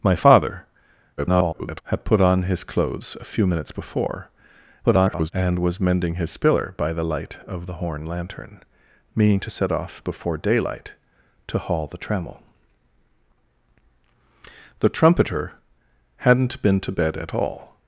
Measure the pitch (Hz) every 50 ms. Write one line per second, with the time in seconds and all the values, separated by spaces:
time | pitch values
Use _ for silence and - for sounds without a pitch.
0 | - 101 90 - - - 135 101 76 - - 92 - _ _ _ _ _ _ _
1 | _ _ _ - 71 90 90 90 87 82 82 - - - 82 - _ - - -
2 | _ - 113 98 95 90 92 92 90 92 95 - - - - 90 82 65 62 -
3 | - - - - - - - - 104 92 87 82 73 - - - 90 - - 139
4 | 104 - - - - _ _ _ _ _ _ _ _ _ _ _ - 117 104 95
5 | 92 95 - 87 80 80 - 92 92 90 90 90 87 87 87 92 92 90 90 92
6 | 90 85 82 90 87 78 - - - 156 135 82 - - - - 80 80 82 82
7 | 82 82 78 71 - - - - - - 95 85 85 90 85 80 87 85 78 76
8 | 78 80 85 87 87 90 - - - - 104 - _ _ _ _ _ _ _ _
9 | _ _ _ 113 107 107 101 95 - - - - 98 87 82 78 85 82 - -
10 | _ 90 87 - - 90 80 78 - 101 117 117 82 52 53 - - - - _
11 | _ _ _ _ _ _ _ _ _ - - 104 - - 90 80 76 - - -
12 | - - 107 95 85 62 50 - _ _ _ _ _ _ _ _ _ _ _ _
13 | _ _ _ _ _ _ _ _ _ _ _ _ _ _ _ _ _ _ _ _
14 | _ _ _ _ _ _ _ _ - - - - - - _ _ - 104 - -
15 | 160 165 175 - 107 - 90 73 78 87 - _ _ _ _ _ _ _ _ _
16 | _ _ _ _ - 127 123 127 131 123 - - - 104 98 95 - - 95 -
17 | 82 80 76 - - 82 - 113 - - - - - - _ _ _